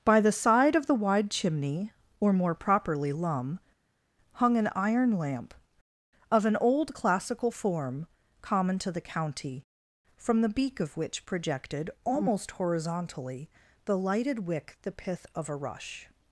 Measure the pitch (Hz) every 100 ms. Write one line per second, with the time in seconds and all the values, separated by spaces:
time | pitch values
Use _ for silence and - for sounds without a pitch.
0 | - 220 214 202 247 233 285 320 285 262
1 | 202 202 208 - 185 156 139 151 214 _
2 | _ _ 208 190 180 165 - 202 - 147
3 | 143 147 170 139 127 180 _ _ _ _
4 | _ _ _ - 247 233 214 - 202 233
5 | 254 196 143 127 123 - _ _ _ _
6 | _ _ _ 226 214 208 240 277 311 -
7 | 214 185 - 233 233 - 208 170 135 135
8 | 160 _ _ _ - 196 185 190 196 170
9 | - 170 156 - 143 131 _ _ _ _
10 | _ _ - 226 226 214 269 - 156 -
11 | 160 - - 180 160 139 - 143 160 -
12 | - 277 294 202 - - 180 170 160 170
13 | 170 - 131 131 156 _ _ _ - 190
14 | 190 208 247 233 175 160 - - 190 -
15 | - 175 - - 156 143 135 - - -
16 | - _ _